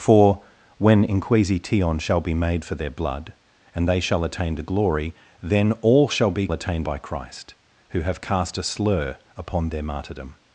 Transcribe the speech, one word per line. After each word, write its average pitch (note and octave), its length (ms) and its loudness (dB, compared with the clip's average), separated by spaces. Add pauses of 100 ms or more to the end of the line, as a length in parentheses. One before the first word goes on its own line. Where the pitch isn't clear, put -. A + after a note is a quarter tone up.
For, G#2 400 6 (380)
when G#2 260 6
inquisi G2 580 2
tion E2+ 360 0
shall F2 220 0
be E2 120 -2
made E2+ 320 0
for - 80 -8
their D2+ 160 -6
blood, D2 440 -8 (420)
and F2 120 0
they F#2 120 2
shall F2 240 0
attain E2 320 -4
to D2+ 80 -8
glory, E2+ 500 -2 (300)
then G2+ 300 2
all C3 360 4
shall A2 220 0
be F#2+ 200 -2
attain E2 320 -4
by D2 140 -4
Christ, - 580 -12 (320)
who F2 140 -4
have E2 200 -4
cast F#2 380 -2
a F2+ 40 -8
slur F2 520 -2 (200)
upon E2+ 340 -4
their D#2 120 -6
martyrdom. C#2+ 540 -10 (180)